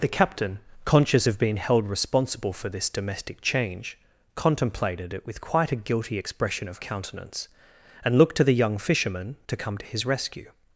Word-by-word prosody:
The - - +3
captain, 100 -2 +1 0.3
conscious 145 -5 +6
of 105 -4 +2
being 110 -3 +2
held 110 +1 +2
responsible 110 +1 0
for - - -7
this - - 0
domestic 100 0 -6
change, 110 -9 -1 0.4
contemplated 100 - 0
it 95 - -9
with 115 - -10
quite 160 -2 +1
a 115 -5 -2
guilty 115 -1 -2
expression 95 - -3
of 90 - -13
countenance, 100 -3 -8 0.6
and 120 +1 +4
looked 160 0 +7
to 155 - +6
the 135 - +6
young 115 -4 +2
fisherman 105 - -1
to - - -4
come 105 -3 -6
to - - -13
his 110 0 -3
rescue. 135 0 -3
110 Hz, 175 wpm, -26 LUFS, 100-130 Hz, 0.6 s, looked